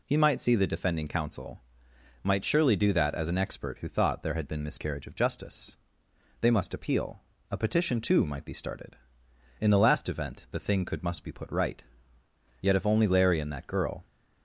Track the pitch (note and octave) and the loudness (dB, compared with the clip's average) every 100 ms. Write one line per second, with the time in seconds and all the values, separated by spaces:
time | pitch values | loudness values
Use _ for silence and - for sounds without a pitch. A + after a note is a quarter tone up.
0 | _ D3+ D3+ C3 - A2+ F#2 F#2+ F#2 E2 | _ 2 2 2 2 4 2 0 -2 -2
1 | D2+ E2+ D2+ - C2 - _ _ - _ | -2 -4 -4 -8 -12 -12 _ _ -20 _
2 | - _ G3+ G3 - D#3 D3+ F#2+ G#2 E2+ | -20 _ 0 0 2 2 4 4 4 4
3 | D2 D#2 D#2+ F2+ F#2+ - C#2 - D#2+ - | 2 0 -2 0 -2 -4 -8 -6 -6 0
4 | F2+ - D#2+ D#2 C#2+ D#2 D2 - D#2 C#2+ | 0 0 -2 -4 -4 -4 -4 -4 -4 -6
5 | D2 - B2 - F#2+ - - - _ _ | -8 -2 -2 -2 -8 -8 -8 -12 _ _
6 | _ _ _ _ A#2+ A2+ - - - A#2+ | _ _ _ _ 2 2 0 -6 -2 -2
7 | B1 - _ _ _ G2 A2 E3+ - A#2+ | -2 -10 _ _ _ -4 0 0 0 -2
8 | - F3+ D#2+ C#2+ D#2 - - - - - | 2 2 2 -4 -8 -8 -8 -8 -12 -18
9 | _ _ _ _ _ _ G#2+ G2+ A2+ D3 | _ _ _ _ _ _ 2 4 4 2
10 | - D#2 D2 - - E2+ - G2 F2+ D#2+ | -2 -4 -6 -8 -10 -6 -2 -2 0 -2
11 | F2 F2 E2+ - - F2 F2 - - - | -2 -4 -8 -10 -6 -2 -2 -4 -20 -20
12 | _ _ _ _ _ _ G2 F#2+ G#2 A2 | _ _ _ _ _ _ 2 2 4 4
13 | G#2+ F#2 F#2 E2 D2+ C#2+ - F#2+ D#2+ - | 4 6 4 2 -2 -6 -4 -2 -2 -4
14 | - _ _ _ | -14 _ _ _